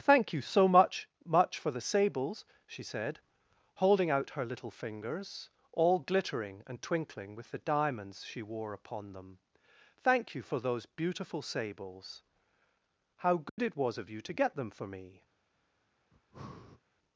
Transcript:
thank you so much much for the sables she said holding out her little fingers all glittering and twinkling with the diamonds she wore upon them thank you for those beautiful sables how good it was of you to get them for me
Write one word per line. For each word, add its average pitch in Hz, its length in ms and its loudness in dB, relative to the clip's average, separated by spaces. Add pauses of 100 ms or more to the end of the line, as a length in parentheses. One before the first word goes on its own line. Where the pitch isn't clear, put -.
thank 277 320 6
you 147 80 0
so 190 260 6
much 185 400 8 (160)
much 175 360 2
for 165 100 -2
the 123 120 -4
sables 196 640 0 (220)
she - 160 -14
said 117 380 -6 (560)
holding 190 340 4
out 139 220 2
her 143 120 -4
little 117 280 -8
fingers 120 800 -10 (220)
all 175 260 4
glittering 127 680 -2
and 123 160 -10
twinkling 113 540 -6
with 117 160 -14
the - 80 -8
diamonds 139 640 -2
she - 180 -10
wore 110 320 -6
upon 101 400 -12
them 95 240 -14 (600)
thank 254 360 0
you 131 80 -6
for 139 160 -4
those 120 280 -2
beautiful 165 560 -6
sables 98 800 -8 (960)
how 180 180 4
good 165 260 -6
it 233 140 -2
was 127 220 0
of 98 100 -8
you 110 140 -10
to - 180 -8
get 269 160 0
them 120 140 -6
for 107 180 -10
me 92 320 -14 (2000)